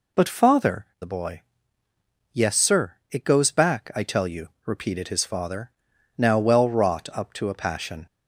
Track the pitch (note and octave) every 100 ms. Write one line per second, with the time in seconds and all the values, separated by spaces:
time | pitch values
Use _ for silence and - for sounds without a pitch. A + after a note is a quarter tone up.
0 | _ - F3 - A#3+ C#4 G#2 F#2 - _
1 | F2+ F#2 E2+ E2+ _ _ _ _ _ _
2 | _ _ _ C3 G#2+ - - G3 G2+ _
3 | _ C3+ - C#3 C#3+ - E3+ C3 - -
4 | G2+ G#2+ F#2 E2+ D#2+ _ - G#2 - F2+
5 | F2+ F#2 - F#2 F2 F#2+ A#2 _ _ _
6 | _ - A#2 A2 G#2+ A#2+ B2 A#2 G2 E2
7 | - - G2 - G#2 F#2+ F#2 D#2+ - D#2+
8 | E2 _